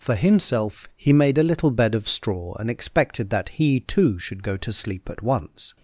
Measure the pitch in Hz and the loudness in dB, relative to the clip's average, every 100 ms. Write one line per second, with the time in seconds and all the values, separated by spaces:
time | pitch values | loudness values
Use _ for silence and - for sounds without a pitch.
0 | - 107 175 208 - 120 107 - - _ | -2 0 4 4 2 0 -2 -6 -20 _
1 | 143 143 143 139 160 165 156 117 113 110 | 4 4 4 4 2 2 0 2 2 0
2 | 104 - - 92 87 - 110 120 - 165 | -2 -4 -4 -6 -8 -6 -6 -4 -2 0
3 | 135 - 101 104 - - 156 131 - - | 0 -4 -2 -2 -4 0 2 2 0 2
4 | 165 90 - 98 101 98 - 107 - 92 | 2 0 -8 -8 -6 -6 -6 -6 -6 -8
5 | - 85 113 127 78 - - _ | -8 -6 -2 -2 -4 -12 -14 _